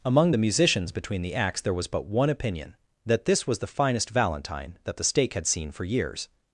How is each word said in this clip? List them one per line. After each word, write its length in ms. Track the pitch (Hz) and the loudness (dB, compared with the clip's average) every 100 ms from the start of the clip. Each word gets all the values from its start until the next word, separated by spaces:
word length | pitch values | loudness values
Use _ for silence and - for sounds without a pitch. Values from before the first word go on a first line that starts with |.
Among 280 | 131 135 175 | 4 4 6
the 80 | 120 | 4
musicians 560 | 110 101 170 - 85 | 2 4 4 2 -2
between 280 | - - 95 | -6 -4 -4
the 140 | 90 - | -2 -2
acts 240 | 98 - | -2 -2
there 140 | - | -2
was 140 | 90 87 | -2 -2
but 180 | 82 69 | -4 -2
one 240 | 107 143 | 0 2
opinion, 460 | 143 120 85 - - _ _ 107 | 0 -2 -4 -8 -16 _ _ 0
that 200 | 113 - | 2 4
this 200 | 190 - | 0 0
was 140 | 113 | -4
the 80 | - | -4
finest 420 | - 139 120 - | 0 0 2 0
Valentine 680 | 123 104 73 73 76 69 85 - | 2 2 0 -6 -10 -10 -10 -10
that 100 | - | -4
the 80 | |
stake 300 | 85 - 131 | 0 2 0
had 120 | 95 80 | -2 -2
seen 260 | 87 76 | -4 -6
for 120 | - | -8
years. 460 | 92 123 76 50 - _ _ | -4 -2 -2 -6 -14 _ _